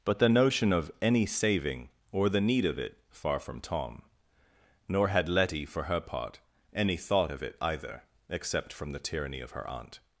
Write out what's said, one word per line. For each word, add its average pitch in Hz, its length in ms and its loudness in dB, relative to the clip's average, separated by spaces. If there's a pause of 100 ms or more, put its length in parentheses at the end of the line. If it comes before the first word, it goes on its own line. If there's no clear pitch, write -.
But 104 160 0
the 117 100 8
notion 120 440 6
of 82 180 2 (100)
any 113 240 4
saving, 73 640 -2 (220)
or 98 180 2
the 98 120 2
need 117 240 2
of 78 120 0
it, 62 200 -6 (120)
far 71 300 -4
from 62 220 -10
Tom; 62 420 -6 (840)
nor 98 180 2
had 92 220 2
Letty, 90 360 2
for 78 180 -6
her 85 180 -2
part, 60 380 -8 (340)
any 98 240 0
thought 87 340 0
of 69 100 -8
it 64 200 -8
either, 69 420 -6 (260)
except - 440 -4
from 73 180 -10
the 69 80 -8
tyranny 71 400 -6
of 62 120 -12
her 52 160 -10
aunt. 57 340 -12 (180)